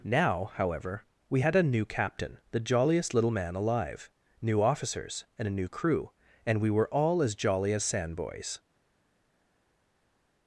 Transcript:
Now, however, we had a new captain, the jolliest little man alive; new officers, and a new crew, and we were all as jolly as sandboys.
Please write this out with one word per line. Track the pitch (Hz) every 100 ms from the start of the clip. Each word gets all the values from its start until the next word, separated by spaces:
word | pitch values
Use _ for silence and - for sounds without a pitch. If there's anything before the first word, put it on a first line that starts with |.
Now, | 104 131 170 87 98
however, | - 95 80 90 101 _ _ _
we | 135
had | 147
a | 185
new | 160 117
captain, | 104 - 101 - - - _
the | 117
jolliest | 113 120 143 170 165
little | 120 117
man | 110 85 92
alive; | 107 120 78 57 - _ _ _
new | 113 107
officers, | 110 147 120 - - - - -
and | 107
a | 98
new | 92
crew, | - 165 123 - _ _ _ -
and | 110
we | 107
were | 104 110
all | 139 156 175
as | 131
jolly | 101 110 95 101
as | 104
sandboys. | - 107 82 82 64 - - - _ _ _ _ _ _ _ _ _ _ _ _ _ _ _ _ _ _